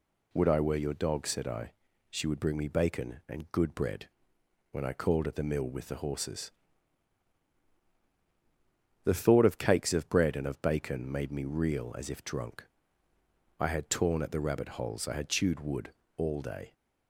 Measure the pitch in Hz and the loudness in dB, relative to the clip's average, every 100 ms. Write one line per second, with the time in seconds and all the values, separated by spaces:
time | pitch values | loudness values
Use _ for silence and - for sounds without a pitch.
0 | _ _ _ - 85 76 76 76 73 73 | _ _ _ 2 4 4 4 0 -2 -2
1 | 80 76 - - 64 57 58 _ _ _ | 0 0 -2 -4 -4 -6 -8 _ _ _
2 | _ - 80 73 78 76 73 82 85 - | _ -4 -2 0 0 0 0 2 2 0
3 | 62 64 - 78 78 - 82 - 65 50 | -8 -10 -10 -10 -4 0 0 2 -4 -4
4 | - _ _ _ _ _ _ - 67 67 | -14 _ _ _ _ _ _ -6 -4 -2
5 | - 80 73 76 73 71 64 65 - 67 | 2 2 0 -2 -2 -2 -2 -6 -8 -6
6 | 73 67 - - - _ _ _ _ _ | -4 -4 -6 -8 -12 _ _ _ _ _
7 | _ _ _ _ _ _ _ _ _ _ | _ _ _ _ _ _ _ _ _ _
8 | _ _ _ _ _ _ _ _ _ _ | _ _ _ _ _ _ _ _ _ _
9 | - 90 - 117 113 - - 92 - 87 | 0 4 6 8 8 4 4 4 4 -2
10 | - 90 80 71 69 69 82 78 - 65 | 2 4 4 0 -6 -2 0 0 -2 -6
11 | 64 69 69 71 67 76 82 71 60 - | -4 -4 -4 -4 -4 0 0 0 -4 -8
12 | 71 69 - 69 58 - - _ _ _ | -8 -10 -6 -6 -6 -12 -20 _ _ _
13 | _ _ _ _ _ _ 78 80 - - | _ _ _ _ _ _ 0 0 -2 0
14 | 87 82 76 80 73 67 - - 60 53 | 2 2 0 -2 -2 -2 -6 -6 -6 -6
15 | - 65 73 - 95 73 73 67 50 _ | -6 -4 -2 2 2 0 -2 -4 -6 _
16 | _ - 80 73 64 50 50 _ _ _ | _ -4 -2 -2 -6 -10 -12 _ _ _